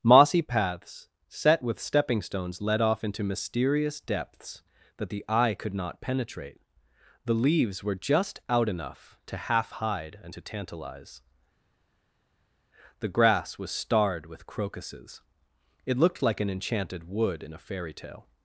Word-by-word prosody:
Mossy 145 +8 +10
paths 105 - -3 0.2
set 155 -2 +4
with 120 -2 -2
stepping 145 -7 +1
stones 90 +1 -6
led 110 +1 +1
off 110 0 +2
into 105 0 -3
mysterious 140 +9 0
depths 105 - -6 0.3
that - - -6
the 100 - -7
eye 115 0 +3
could 100 +1 -7
not 90 -3 -5
penetrate: 120 - -5 0.6
the 115 - +2
leaves 115 - +2
were 100 -2 -1
just 150 - +1
out 120 -3 +3
enough 85 -8 -9
to - - -8
half 115 -1 0
hide 100 -8 -4
and - - -13
to - - -12
tantalize. - - -10 1.8
The - - -2
grass 110 -6 +4
was - - -7
starred 100 -7 +1
with 80 0 -16
crocuses. 100 -2 -8 0.6
It 130 -1 0
looked 175 +4 +3
like 110 -2 +2
an 100 - -1
enchanted 95 -3 -4
wood 95 -4 -1
in 80 - -12
a 80 - -17
fairy 90 -6 -7
tale. - - -14
110 Hz, 145 wpm, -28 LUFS, 95-120 Hz, 1.8 s, Mossy